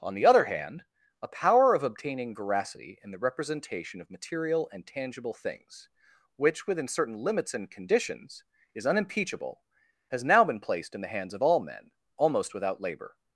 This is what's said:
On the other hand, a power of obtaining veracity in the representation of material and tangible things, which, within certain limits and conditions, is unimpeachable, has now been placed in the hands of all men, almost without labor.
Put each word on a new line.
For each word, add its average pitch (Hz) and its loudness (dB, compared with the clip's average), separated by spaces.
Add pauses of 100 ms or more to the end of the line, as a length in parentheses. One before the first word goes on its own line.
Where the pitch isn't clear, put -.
On 95 -6
the 104 0
other 233 10
hand, 82 -6 (380)
a - -10
power 233 6
of 143 0
obtaining 127 -6
veracity 98 -4
in 104 -14
the 95 -12
representation 127 -4
of - -16
material 160 -4
and 95 -14
tangible 123 -8
things, - -10 (480)
which, 156 2
within 165 -2
certain 117 -2
limits 165 -2
and 101 -6
conditions, - -2 (300)
is 113 -4
unimpeachable, 170 -2 (480)
has 123 -4
now 196 8
been 131 0
placed 90 -4
in 101 -6
the 95 -6
hands 98 -6
of 101 0
all 160 6
men, 67 -10 (260)
almost 139 2
without 95 -2
labor. 87 -6 (200)